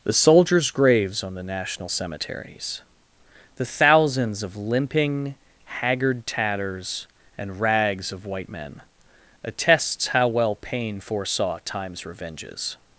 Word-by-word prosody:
The - - -1
soldiers' 170 -2 +7
graves 115 -8 +3
on 95 -1 -9
the 90 - -10
National 95 0 -7
cemeteries, - - -6 0.8
the 130 - -3
thousands 130 -7 +4
of 100 0 -9
limping, 140 +5 -1 0.3
haggard 125 -1 -1
tatters 100 -4 -4 0.3
and 100 -1 -10
rags 105 -4 +1
of 95 +1 -13
white 95 -2 -8
men 75 -4 -13 0.6
attests - - +2
how 125 -1 +3
well 115 -3 0
Paine 110 -4 -6
foresaw 100 -1 -3
Time's 95 -3 -8
revenges. 85 -3 -9
110 Hz, 115 wpm, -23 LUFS, 95-130 Hz, 0.8 s, soldiers